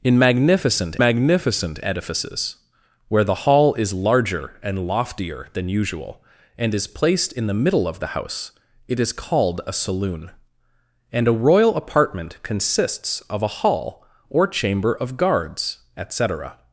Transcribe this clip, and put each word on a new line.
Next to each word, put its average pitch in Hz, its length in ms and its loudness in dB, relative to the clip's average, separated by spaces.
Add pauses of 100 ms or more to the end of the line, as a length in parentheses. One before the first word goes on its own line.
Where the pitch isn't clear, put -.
In 123 140 6
magnificent 127 800 4
magnificent 120 840 2
edifices, - 760 -6 (500)
where 107 160 4
the 95 220 0
hall 143 300 6
is 101 180 -2
larger 95 680 0
and 95 240 -4
loftier 92 680 -6
than 90 160 -4
usual, 92 520 -4 (360)
and 113 160 -2
is 101 140 -2
placed 175 440 0
in 113 140 -4
the 101 80 0
middle 123 340 2
of 85 120 -8
the - 80 -4
house, - 440 -8 (340)
it 123 140 -2
is 117 140 0
called 98 520 -2
a - 60 -6
saloon; 92 580 -4 (800)
and 120 160 0
a 117 140 4
royal 196 380 6
apartment 92 640 -2
consists - 880 -2
of 104 120 -4
a - 220 -4
hall, - 420 -2 (220)
or 175 180 2
chamber 101 460 0
of 127 240 -4
guards, 107 600 -2 (180)
et 90 160 -10
cetera" 76 460 -4 (140)